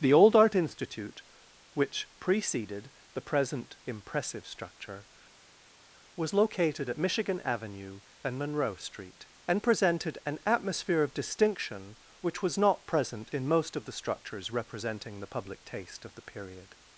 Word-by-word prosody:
The 135 -2 +6
old 215 +9 +11
Art 215 -1 +9
Institute, 170 -5 -3 0.5
which 425 0 0
preceded 120 - -1 0.2
the - - -5
present 140 -4 -2
impressive 110 -6 -5
structure, - - -12 1.1
was 165 +2 -3
located 175 - +2
at 120 - -3
Michigan 185 +2 0
Avenue 100 -5 -5 0.2
and 130 -2 -3
Monroe 145 -7 -1
Street, 90 0 -12 0.2
and 180 +4 +2
presented 175 -8 +2
an 150 +1 -4
atmosphere 190 -7 +2
of 145 - -2
distinction 110 - -1 0.2
which 175 +2 -3
was 185 +1 +1
not 200 -1 +4
present 125 -8 -1
in 135 -2 -2
most 160 +1 +2
of - - -4
the - - -11
structures 100 +1 -6
representing 115 -3 -5
the 100 - -10
public - - -9
taste - - -10
of - - -15
the - - -15
period. 95 -2 -14
145 Hz, 140 wpm, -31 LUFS, -, 1.1 s, old